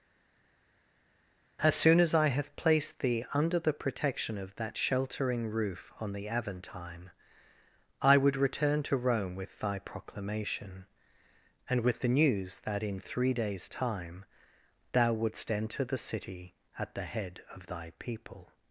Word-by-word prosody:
"As 155 0 +6
soon 165 +2 +8
as 170 -2 +4
I 155 -1 +6
have 145 +2 -2
placed 155 -2 +2
thee 120 -2 0
under 165 +4 +3
the 155 -3 +1
protection 135 -6 -2
of 95 0 -9
that 110 -1 -5
sheltering 130 -3 0
roof 105 -5 -4
on 105 -2 -5
the 100 +1 -6
Aventine, 90 -6 -6 0.9
I 140 +1 +9
would 140 0 +4
return 145 +2 +2
to 140 - +1
Rome 115 -7 0
with 95 +1 -9
thy 100 -2 -2
proclamation, 100 -2 -6 0.8
and 125 -2 +2
with 125 0 +2
the 125 - 0
news 120 -9 +3
that 105 0 -3
in 100 -2 -4
three 125 +1 0
days' 105 -6 -2
time 95 -7 -5 0.7
thou 120 -2 +5
wouldst 110 0 -1
enter 110 +5 -1
the 130 +1 -3
city 90 -5 -3 0.2
at - - -5
the - - -5
head 100 -5 -6
of 95 -1 -14
thy 85 -2 -8
people. 115 -2 -10
115 Hz, 145 wpm, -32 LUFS, 100-135 Hz, 0.9 s, I